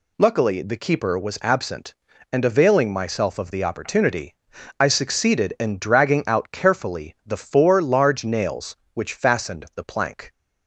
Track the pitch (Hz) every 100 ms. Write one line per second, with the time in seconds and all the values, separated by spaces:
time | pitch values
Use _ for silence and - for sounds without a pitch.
0 | _ - 208 226 117 92 98 110 - 165
1 | 98 90 101 - 113 131 - 71 - _
2 | _ _ _ 131 123 107 180 196 113 95
3 | 92 - 101 - 90 95 90 80 - 208
4 | 175 87 69 _ _ - - _ 143 -
5 | 135 - 220 208 95 - 113 98 107 120
6 | 143 143 - 110 - - 190 185 101 85
7 | 78 _ 110 104 - 139 165 190 147 127
8 | 139 139 113 113 90 65 - - _ -
9 | 104 - 131 120 - 85 - - - 107
10 | 90 - - _ _ _